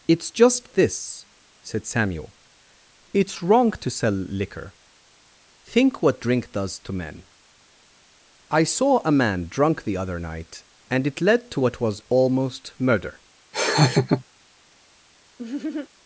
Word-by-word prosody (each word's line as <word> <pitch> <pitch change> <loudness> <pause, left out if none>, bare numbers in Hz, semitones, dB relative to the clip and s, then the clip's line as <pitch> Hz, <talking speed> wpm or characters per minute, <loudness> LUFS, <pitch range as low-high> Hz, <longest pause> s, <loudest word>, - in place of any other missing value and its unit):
"It's 165 0 +2
just 245 +1 +4
this," - - 0 0.3
said - - -7
Samuel. - - -3 0.8
"It's 195 -3 0
wrong 225 +5 +5
to 130 - -6
sell 115 -3 0
liquor! 95 +1 -7 0.9
Think 265 +4 +2
what - - +2
drink 120 -1 -1
does 95 -4 -5
to - - -11
men? 85 -6 -9 1.2
I 155 +1 +4
saw 260 - +3
a 155 - +2
man 105 - +2
drunk 145 - +1
the 105 -4 -4
other 95 -2 -6
night 80 -1 -11 0.3
and 130 +2 0
it 145 +3 -3
led 235 +6 +3
to 140 - -3
what 125 -2 0
was 105 -3 -2
almost 130 +1 +1
murder. 130 0 0
130 Hz, 120 wpm, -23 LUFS, -, 1.2 s, wrong